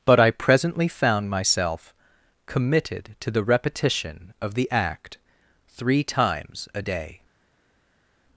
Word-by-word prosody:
But 125 -2 +7
I 115 0 +8
presently 170 +8 +3
found 110 -11 0
myself 95 -1 0 0.5
committed 130 -5 -2
to 125 - -6
the 110 -1 0
repetition 120 - -1
of 105 -1 -6
the 125 0 -1
act 85 - -3 0.6
three 130 +4 +1
times - - -2
a - - -5
day. - - -7
120 Hz, 115 wpm, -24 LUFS, 105-135 Hz, 0.6 s, I